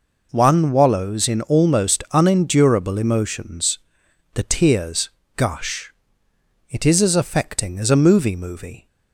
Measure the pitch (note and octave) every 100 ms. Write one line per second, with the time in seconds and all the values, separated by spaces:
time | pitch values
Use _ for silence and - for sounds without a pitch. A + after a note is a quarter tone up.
0 | _ _ _ A#2 B2+ E3 D#3 B2+ C#3 G2
1 | F#2+ G#2+ A2+ A2+ - D3+ E3 B2 G2 -
2 | - D3+ F3 F#3+ D#3+ D3 C#3+ A2 F#2+ G2
3 | A2+ A2+ G#2+ - F2 E2+ - - _ _
4 | _ _ _ - - - E3 A2 E2 E2+
5 | - _ _ - A#2 D#2+ - - - _
6 | _ _ _ _ _ _ _ A#2 D3 E3+
7 | G3+ F3 E3 D#3+ - - G2 F#2 G#2+ C#3
8 | D#3 G#3 B2 F2+ F2+ F2 F2 - _ _
9 | _